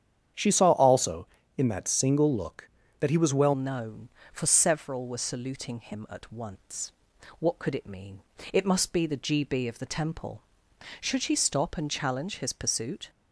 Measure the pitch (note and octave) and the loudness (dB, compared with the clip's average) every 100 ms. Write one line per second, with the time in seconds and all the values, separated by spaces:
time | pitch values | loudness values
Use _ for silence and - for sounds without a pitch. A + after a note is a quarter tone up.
0 | _ _ _ - G#3 - F3+ - C3+ C3 | _ _ _ 0 2 6 6 8 8 6
1 | - D#2+ - _ _ - B2+ F#2 - - | 2 -4 -12 _ _ 0 0 0 -2 0
2 | C3+ C#3+ D3+ A#2 E2 - - _ _ _ | 2 4 4 2 -4 -10 -20 _ _ _
3 | C#3+ E3 D#3+ C3+ C#3+ C#3 C3+ C3 A2+ A2 | 0 2 2 4 4 2 -2 -6 -8 -12
4 | A2 _ - - D#3+ - F3+ D3+ - B2+ | -18 _ -20 -6 0 2 4 0 -2 -6
5 | B2 A#2+ - B2+ B2+ C3 - A#2 - G#2+ | -6 -6 -6 -6 -6 -8 -8 -10 -10 -14
6 | G#2+ - - A2+ A2 G2 _ - - _ | -12 -14 -14 -10 -10 -12 _ -10 -10 _
7 | _ _ - - D#3+ - - C#3 G2 F#2+ | _ _ -20 -2 -2 -2 -4 -4 -8 -14
8 | G2 F#2+ _ - - F#3 F#3+ F3+ - E3+ | -14 -18 _ -18 0 0 2 2 2 0
9 | D#3+ C#3 - D3+ C#3 C3 A#2+ - B2+ - | 0 -2 0 0 0 -2 -2 -6 -8 -4
10 | D#3 D#3+ - G#2+ _ _ _ _ - - | -4 -4 -10 -12 _ _ _ _ -20 -8
11 | - C4+ - D4+ - C#3 E3 - D3 - | -4 -2 0 0 2 0 -2 -4 -4 -2
12 | C#3 B2+ F3 - B2+ - - - A#2 F#3+ | -2 -4 -6 -6 -8 -4 -4 -4 -6 -8
13 | - _ _ | -14 _ _